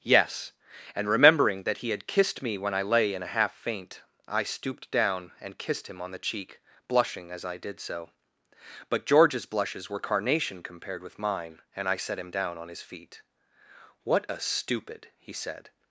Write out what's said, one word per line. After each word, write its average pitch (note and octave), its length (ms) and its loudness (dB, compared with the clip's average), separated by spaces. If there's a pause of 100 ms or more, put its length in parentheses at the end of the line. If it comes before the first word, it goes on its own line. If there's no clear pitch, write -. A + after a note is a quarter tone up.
"Yes," - 480 4 (440)
and G#2 120 -2
remembering A#2+ 560 8
that G#2 160 -2
he A#2 120 -4
had G#2 160 -4
kissed - 340 2
me A2+ 160 -2
when G2+ 160 -2
I G2 80 0
lay G#2 320 4
in F#2 80 -4
a F2+ 120 -8
half A2 200 2
faint, G2+ 480 -8 (260)
I G#2+ 140 0
stooped - 480 -8
down G2 500 2
and G2 200 -12
kissed - 260 -4
him F#2 160 -10
on F2+ 80 -6
the F#2 160 -10
cheek - 340 -8 (280)
blushing A#2 420 2
as F2+ 160 -8
I F2+ 120 -4
did G2 220 -8
so, E2+ 300 -8 (800)
but A2+ 160 -2
George's C#3+ 400 6
blushes G2+ 460 -4
were G2+ 80 -4
carnation G#2 640 -2
compared F2 400 -10
with F2+ 160 -14
mine, F2+ 420 -4 (140)
and G2 120 -4
I F#2+ 100 0
set G2 200 -6
him F2+ 140 -8
down F2+ 260 -2
on E2+ 100 -10
his E2+ 140 -12
feet. - 400 -16 (800)
"What B2+ 240 0
a F2+ 120 -6
stupid," - 680 -6 (100)
he - 140 -14
said. - 360 -10 (220)